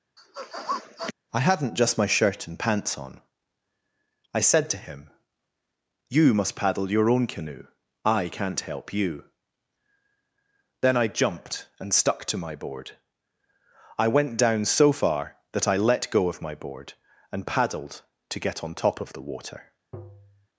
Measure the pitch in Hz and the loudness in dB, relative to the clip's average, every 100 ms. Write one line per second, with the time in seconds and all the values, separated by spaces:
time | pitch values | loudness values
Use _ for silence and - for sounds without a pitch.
0 | _ _ _ - 508 659 - 1077 - - | _ _ _ -16 -12 -10 -6 -6 -6 -10
1 | - - _ 117 139 185 127 - 117 - | -10 -10 _ 2 4 2 0 2 2 4
2 | 101 - 107 95 - 82 - 104 - - | 2 4 2 2 -10 -4 0 0 -2 -6
3 | 67 67 _ _ _ _ _ _ _ _ | -10 -14 _ _ _ _ _ _ _ _
4 | _ _ _ 110 - 160 - 98 - 71 | _ _ _ 0 4 4 2 -8 -8 -14
5 | - _ _ _ _ _ _ _ _ _ | -16 _ _ _ _ _ _ _ _ _
6 | _ 135 156 107 95 - 98 92 98 107 | _ 4 6 6 0 0 0 0 0 2
7 | 110 123 120 - 78 65 - _ _ _ | 4 4 2 -4 -8 -10 -16 _ _ _
8 | 107 110 90 - 98 87 - 71 - 101 | 0 0 -2 -4 -4 -4 -6 -8 -4 -2
9 | 95 76 - _ _ _ _ _ _ _ | -2 -2 -12 _ _ _ _ _ _ _
10 | _ _ _ _ _ _ _ _ 131 127 | _ _ _ _ _ _ _ _ 2 4
11 | 113 - 123 85 - - - _ 98 - | 2 2 0 -2 -10 -12 -12 _ -2 2
12 | - - - 98 82 73 76 65 - - | 2 0 -4 -6 -6 -8 -8 -8 -12 -18
13 | _ _ _ _ _ _ _ _ - - | _ _ _ _ _ _ _ _ -10 0
14 | 113 131 147 113 117 110 104 - 147 139 | 2 4 2 2 2 2 0 4 4 6
15 | 92 76 76 _ _ 104 107 98 110 123 | 0 0 -4 _ _ -2 0 2 4 2
16 | - 110 90 82 80 76 71 67 69 - | 2 2 2 -2 -8 -8 -10 -12 -14 -20
17 | _ _ _ 98 - 131 123 80 71 - | _ _ _ -8 -4 0 0 -2 -10 -14
18 | _ _ _ - 98 - 80 82 107 - | _ _ _ -4 -4 -4 -10 0 0 0
19 | - - 69 64 - - - _ _ - | -10 -10 -8 -10 -10 -16 -20 _ _ -16
20 | - - - _ _ | -14 -20 -20 _ _